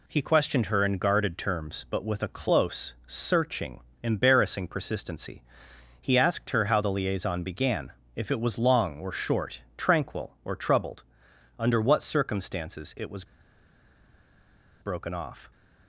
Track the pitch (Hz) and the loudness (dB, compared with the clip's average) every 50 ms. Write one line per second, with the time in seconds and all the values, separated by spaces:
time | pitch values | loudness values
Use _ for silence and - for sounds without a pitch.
0 | _ _ - 147 - - 165 151 147 - - 131 107 92 110 101 101 101 98 92 | _ _ -2 -2 2 4 4 4 4 4 0 0 2 2 2 2 2 2 0 2
1 | - 101 101 107 104 95 82 - - 101 92 82 78 78 - - - - - 98 | 2 2 4 4 2 0 -4 -4 -2 -2 -2 -2 -4 -6 -8 -8 -6 -4 -4 -4
2 | 90 110 107 98 110 98 _ - - - 175 147 98 87 - - - - - - | -2 -2 -2 -2 -4 -6 _ -6 0 2 4 4 4 2 0 -2 -4 -4 -6 -14
3 | _ - - - - - 185 165 156 - - - 82 69 58 - - - _ _ | _ -6 -4 -4 0 2 2 0 0 -2 -6 -6 -6 -8 -8 -14 -20 -20 _ _
4 | - 117 110 98 123 131 135 127 107 - - 101 92 - - 95 - - 110 104 | -2 -2 0 4 6 6 6 6 4 2 0 -4 -6 -4 -6 -6 -4 -4 -4 -4
5 | - - 85 76 - - - - - _ - - - - - - - - - - | -4 -6 -8 -8 -8 -12 -12 -14 -18 _ -20 -20 -20 -20 -20 -20 -20 -20 -20 -10
6 | - - 127 123 131 170 - - - - - 117 104 104 113 107 101 104 95 98 | -2 2 4 4 4 2 0 -2 -6 -2 0 0 2 2 2 2 2 2 0 0
7 | 95 95 95 92 - 98 87 90 87 92 90 - 131 131 110 78 67 65 - _ | 0 0 0 0 -2 -2 -2 -2 -4 -6 -4 -2 -2 0 0 -2 -6 -10 -16 _
8 | _ - _ - 107 - 143 113 117 120 110 113 117 127 131 120 101 82 71 73 | _ -12 _ -8 -4 -2 -2 0 0 -2 0 2 4 4 4 4 4 0 -4 -6
9 | 85 95 90 - - - 135 98 78 - - - - _ _ - - - 175 156 | -8 -6 -6 -6 -2 0 0 0 0 -4 -10 -16 -18 _ _ -4 2 2 2 2
10 | 143 - - - 65 - _ _ _ - 98 - - - 143 117 92 71 52 - | 2 -2 -6 -8 -8 -8 _ _ _ -6 -6 -4 0 2 2 2 2 -4 -12 -14
11 | - _ _ _ _ _ _ _ _ _ _ - 113 120 117 113 107 117 151 - | -20 _ _ _ _ _ _ _ _ _ _ -2 0 2 2 4 4 4 4 2
12 | - - - 151 135 - 110 101 - - - 87 80 80 - 82 78 - - - | 2 0 0 0 0 0 -2 -4 -4 -4 -4 -6 -6 -6 -10 -10 -10 -10 -8 -8
13 | - 78 92 98 - _ _ _ _ _ _ _ _ _ _ _ _ _ _ _ | -8 -8 -8 -10 -10 _ _ _ _ _ _ _ _ _ _ _ _ _ _ _
14 | _ _ - _ _ _ _ _ _ _ _ _ _ _ _ _ _ 101 90 87 | _ _ -20 _ _ _ _ _ _ _ _ _ _ _ _ _ _ -6 -6 -4
15 | - 85 90 87 80 65 - - - - _ _ _ _ _ _ _ | -6 -6 -6 -6 -6 -8 -10 -16 -20 -20 _ _ _ _ _ _ _